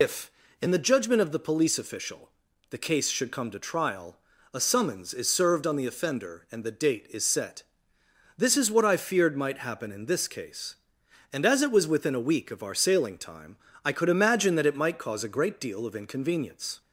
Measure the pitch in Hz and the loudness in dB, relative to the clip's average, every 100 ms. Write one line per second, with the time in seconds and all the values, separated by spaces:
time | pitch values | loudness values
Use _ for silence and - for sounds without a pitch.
0 | 127 - - _ _ _ - 180 147 262 | -4 -6 -14 _ _ _ 0 2 4 2
1 | 220 233 170 151 - 156 160 - 107 101 | 4 2 2 -2 -2 2 2 2 -6 -10
2 | - 98 - _ _ _ _ 120 - 151 | -10 -12 -20 _ _ _ _ -10 -2 0
3 | - - 127 - 113 98 - 165 151 95 | 0 -2 -4 -4 -6 -8 -6 -2 -2 -4
4 | 87 - _ _ _ 131 - 247 190 95 | -12 -18 _ _ _ -4 2 2 2 -4
5 | 90 127 117 - 175 170 160 147 127 - | -10 -4 -2 2 4 4 0 0 -2 -2
6 | 165 127 92 85 _ 113 113 110 151 110 | -2 -2 -6 -14 _ -8 -8 0 2 2
7 | - 110 - 151 107 - _ _ _ _ | -6 -4 0 0 -2 -12 _ _ _ _
8 | _ _ _ - 247 285 220 220 214 180 | _ _ _ 0 2 4 4 4 4 2
9 | - 185 170 139 135 131 127 110 110 101 | 2 4 4 2 -4 -4 -8 -8 -10 -10
10 | 113 - - 113 78 - - - _ _ | -4 -2 -2 -8 -12 -12 -14 -14 _ _
11 | _ - _ 139 185 269 285 214 156 156 | _ -20 _ 0 2 4 4 4 4 0
12 | 156 131 120 151 - 104 101 92 - 190 | 2 0 0 0 -2 -10 -6 -2 2 2
13 | 113 90 - 80 78 104 _ - 143 139 | 2 -6 -14 -16 -18 -20 _ -6 -4 0
14 | 170 180 214 233 202 165 147 139 160 170 | 2 4 4 4 4 4 2 2 -2 -2
15 | 127 110 107 123 180 - 127 98 113 107 | -8 -6 -4 -2 -2 -2 -8 -6 -6 -8
16 | 101 135 135 170 120 - - - _ | -8 -4 -2 -2 -4 -8 -12 -12 _